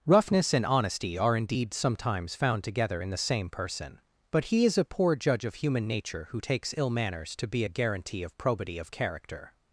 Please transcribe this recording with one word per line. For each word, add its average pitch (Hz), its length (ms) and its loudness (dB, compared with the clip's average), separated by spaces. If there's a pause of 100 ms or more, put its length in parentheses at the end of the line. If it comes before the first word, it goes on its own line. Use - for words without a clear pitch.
Roughness 190 440 6
and 120 140 4
honesty 104 500 0
are 113 220 4
indeed 113 380 -2
sometimes 107 580 0
found 117 300 0
together 98 400 -2
in 92 100 -6
the 92 60 -4
same 104 320 -2
person, 117 500 -8 (320)
but 156 140 2
he 226 200 4
is 208 120 4
a 180 80 2
poor 170 320 2
judge 123 260 0
of 113 120 -6
human 123 340 0
nature 98 420 -6
who 113 100 -4
takes - 380 -4
ill 139 140 0
manners 98 460 -2
to - 100 -4
be 113 180 0
a 104 60 0
guarantee 98 560 -2
of - 120 -10
probity 98 400 -2
of 82 140 -8
character. - 640 -8 (180)